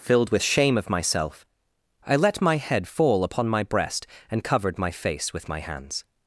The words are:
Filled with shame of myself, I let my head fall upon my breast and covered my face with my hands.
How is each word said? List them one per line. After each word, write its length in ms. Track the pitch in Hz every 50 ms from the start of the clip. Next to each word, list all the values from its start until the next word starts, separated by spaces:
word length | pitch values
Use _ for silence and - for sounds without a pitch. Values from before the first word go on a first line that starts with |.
Filled 300 | - - 123 120 120 110
with 120 | 110 98
shame 360 | - - - 147 143 139 127
of 120 | 110 95 -
myself, 560 | 98 87 87 - - 87 78 78 - - - _ _ _ _ _ _ _ _ _ _ _ _
I 80 | - 139
let 240 | 143 175 208 - -
my 160 | 196 170 160
head 320 | 151 - - 139 104 92
fall 380 | - - - 160 143 110 92 92
upon 240 | 87 - - 117 113
my 160 | 113 107 104
breast 420 | - - 101 82 - - - - - - - - _
and 140 | 113 113 -
covered 340 | - 143 120 95 95 85 -
my 140 | 92 90
face 420 | 87 - - 98 78 73 - - -
with 140 | 82 - -
my 100 | 78 78
hands. 460 | 76 80 78 67 67 71 - - - _ _ _ _